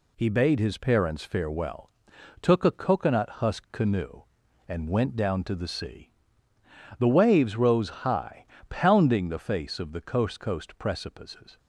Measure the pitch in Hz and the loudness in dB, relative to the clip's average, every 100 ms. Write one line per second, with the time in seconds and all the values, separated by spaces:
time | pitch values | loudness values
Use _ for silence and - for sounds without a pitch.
0 | _ - 117 104 143 135 107 95 - 117 | _ -4 -2 2 2 2 0 -2 2 2
1 | 85 78 - 95 78 78 78 - - _ | 2 -2 -6 -4 -4 -4 -6 -8 -18 _
2 | _ - - - - 180 180 - - 190 | _ -20 -20 -6 2 4 2 -2 -2 0
3 | 160 117 107 - 113 - _ - 107 98 | 2 0 -2 -2 -2 -2 _ -2 0 0
4 | 76 - _ _ _ _ - 85 78 98 | -4 -14 _ _ _ _ -10 -8 -2 -2
5 | 127 117 101 95 90 95 87 - 65 67 | -2 -2 -2 -2 -4 -6 -6 -8 -12 -14
6 | - _ _ _ _ _ _ - - - | -20 _ _ _ _ _ _ -20 -20 0
7 | 120 139 233 190 120 107 120 117 107 - | 4 4 6 4 2 2 2 2 0 -6
8 | 131 101 - - _ - - - 180 208 | -4 -4 -6 -18 _ -20 -14 0 4 6
9 | 147 113 87 80 - 98 71 - 82 82 | 6 2 0 -6 -4 -4 -4 -10 -8 -10
10 | - 123 107 - - 82 - - 110 90 | -4 -2 -2 -4 -6 -6 -8 -8 -6 -6
11 | - - - - - _ | -10 -16 -20 -20 -20 _